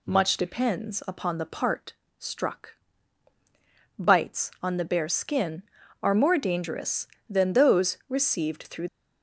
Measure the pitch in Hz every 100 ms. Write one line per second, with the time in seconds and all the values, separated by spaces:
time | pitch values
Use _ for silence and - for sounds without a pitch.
0 | - 190 190 - 175 - 247 170 - 202
1 | - - 180 165 160 - 240 - - _
2 | _ _ - - 175 - - _ _ _
3 | _ _ _ _ _ _ _ _ _ -
4 | 180 180 - - - - 185 180 170 175
5 | 160 - - 285 165 160 - _ - -
6 | 196 202 294 349 190 175 175 - - -
7 | - _ _ 190 185 185 285 185 185 -
8 | _ 262 - - 156 156 - - 170 _
9 | _ _